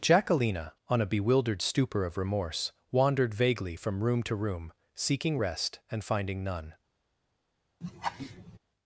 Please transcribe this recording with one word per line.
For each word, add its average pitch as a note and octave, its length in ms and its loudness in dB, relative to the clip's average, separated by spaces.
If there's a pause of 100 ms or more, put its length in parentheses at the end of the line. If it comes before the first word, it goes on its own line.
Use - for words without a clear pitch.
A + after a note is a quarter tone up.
Jacquelina, B2 720 2 (140)
on B2 120 4
a A2 60 4
bewildered A2 560 2
stupor B2 440 0
of E2+ 120 -4
remorse, F#2+ 540 -2 (200)
wandered B2+ 440 2
vaguely G#2 400 0
from G2 280 -4
room A#2+ 220 2
to A2+ 120 -2
room, F#2 360 -4 (220)
seeking D3 440 -2
rest F#2 440 -2 (100)
and G#2+ 140 -4
finding G2 400 0
none. E2 320 -6 (2000)